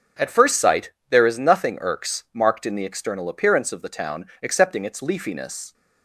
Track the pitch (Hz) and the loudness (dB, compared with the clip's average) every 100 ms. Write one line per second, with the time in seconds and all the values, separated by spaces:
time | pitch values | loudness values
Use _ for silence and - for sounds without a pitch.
0 | _ - 143 - 269 - 98 82 - _ | _ -6 0 4 4 4 2 2 -4 _
1 | _ 127 117 117 139 185 127 98 90 78 | _ 4 4 2 4 4 2 -4 -6 -4
2 | - - _ 117 110 - 117 101 95 - | -6 -10 _ 2 2 2 -6 -6 -6 -6
3 | - 98 87 - 208 175 117 90 - - | -6 -6 -6 0 2 2 0 -10 -12 -8
4 | 80 80 92 _ 127 - 185 110 101 - | -8 -8 -12 _ -6 0 2 0 -8 -6
5 | 139 185 - 78 65 - - _ _ _ | -6 -6 -6 -10 -10 -14 -16 _ _ _